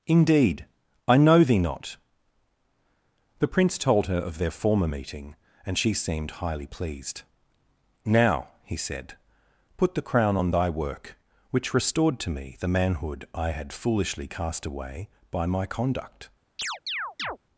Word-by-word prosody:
"Indeed! 155 - +5 0.4
I 125 - +8
know 160 +3 +9
thee 120 -10 +4
not." 80 -7 -4 1.4
The - - +2
prince 185 -1 +2
told 105 -7 +3
her 90 -2 -1
of 85 -2 -5
their 85 -2 0
former 95 +3 +1
meeting 70 0 -8 0.3
and 95 - -4
she 115 -3 +3
seemed 80 -5 -4
highly 80 -5 -5
pleased. 75 -6 -8 0.8
"Now," 115 0 +4
he - - -8
said, - - -6 0.6
"put 185 0 +1
the 155 -3 -4
crown 105 -5 +3
on 90 -2 +1
thy 90 +1 +2
work 75 -4 -6 0.3
which 130 0 -1
restored 160 +2 +2
to 85 - -4
me 65 -3 -10
the 90 - -3
manhood 90 -6 -1
I 80 0 -2
had 75 -3 -9
foolishly 95 -7 -2
cast 80 +4 -6
away 70 +6 -9 0.2
by 85 -2 -3
my 95 +2 -1
conduct. 125 +5 -5
90 Hz, 140 wpm, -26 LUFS, 80-120 Hz, 1.4 s, know